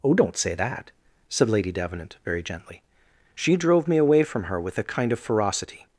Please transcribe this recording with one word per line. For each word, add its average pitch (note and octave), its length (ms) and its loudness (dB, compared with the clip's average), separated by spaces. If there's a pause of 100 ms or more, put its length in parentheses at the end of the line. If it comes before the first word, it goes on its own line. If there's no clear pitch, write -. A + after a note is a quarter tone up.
'Oh, C#3 100 4
don't C#3+ 240 2
say F2 180 -4
that,' G2 360 -6 (360)
said A2+ 220 2
Lady G2 220 0
Davenant, F2 520 -8
very F2 180 -4
gently. E2+ 400 -14 (540)
'She E3 200 2
drove E3+ 320 2
me E3 100 2
away D3+ 260 6
from A2 200 -4
her F2+ 160 -4
with F2+ 180 -6
a G#2+ 60 -4
kind A#2+ 280 -2
of A#2 80 -2
ferocity.' - 680 -2 (100)